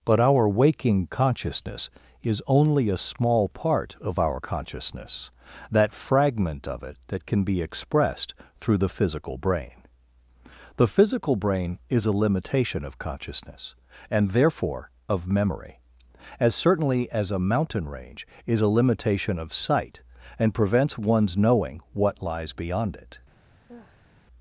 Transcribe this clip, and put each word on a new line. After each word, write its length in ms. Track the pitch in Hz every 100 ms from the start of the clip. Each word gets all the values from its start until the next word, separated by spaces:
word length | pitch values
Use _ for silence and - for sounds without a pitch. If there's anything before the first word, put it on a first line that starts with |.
But 160 | - 110
our 300 | 123 139 107
waking 580 | 101 147 - 127 98 90
consciousness 800 | - 131 - 78 - - - - - - _
is 180 | 120 107 -
only 420 | 135 151 147 110
a 80 | 92
small 520 | - - 120 117 98
part 460 | - 160 131 60 -
of 160 | 104 92
our 220 | 80 65
consciousness 920 | - 80 76 65 - 64 55 - - _ - - -
that 220 | 110 107
fragment 760 | - - 131 147 117 87 73 76
of 160 | 65
it 160 | 67 - -
that 200 | 95 -
can 160 | 104
be 180 | 95 92
expressed 720 | 78 - - 151 110 - - - - _
through 200 | - 101
the 120 | 92
physical 480 | - 95 78 - 65
brain. 460 | 95 87 62 - _ _ _ _ _ _ - - - -
The 100 | 117
physical 480 | - 202 240 - 113
brain 420 | 104 95 87 87 -
is 160 | 123 107
a 100 | 101
limitation 680 | 107 95 - 135 123 82
of 140 | 71 -
consciousness, 760 | - 69 - - - - - - _ - -
and 220 | 107 101
therefore 580 | 107 151 - 82 65 - _ -
of 200 | 95 90
memory, 520 | 101 101 67 - - _ _ _ - - -
as 160 | 120 -
certainly 520 | 165 175 147 127 120
as 180 | 113 95
a 80 | 98
mountain 500 | 92 123 160 107 73
range 380 | 65 62 69 - - -
is 120 | 113
a 80 | 104
limitation 720 | 110 127 110 110 101 - 87
of 160 | 82
sight 460 | - - 143 - - - - - -
and 120 | 110
prevents 460 | 104 101 120 151 -
one's 400 | 107 113 104 90
knowing 440 | 110 120 76 80 _
what 300 | 101 101 -
lies 280 | 92 82 82
beyond 440 | - 85 92 110 -
it. 240 | - - _ _ _ _ _ 240 202 _ _ _ _ -